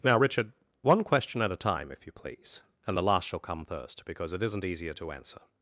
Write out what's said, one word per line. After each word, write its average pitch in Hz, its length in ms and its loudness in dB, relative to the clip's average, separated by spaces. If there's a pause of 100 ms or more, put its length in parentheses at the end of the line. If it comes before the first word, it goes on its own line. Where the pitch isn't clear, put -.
Now, 123 140 6
Richard, 117 380 2 (280)
one 185 220 6
question 123 380 0
at 101 100 2
a 90 60 -2
time, 73 340 -2
if - 140 -16
you - 80 -16
please, - 480 -14 (240)
and 95 120 0
the 87 60 2
last 95 240 4
shall - 140 -6
come 80 240 -8
first 71 400 -10
because 82 280 -8
it 92 120 -2
isn't 104 200 -4
easier 82 300 -6
to 80 160 -10
answer. - 300 -12 (220)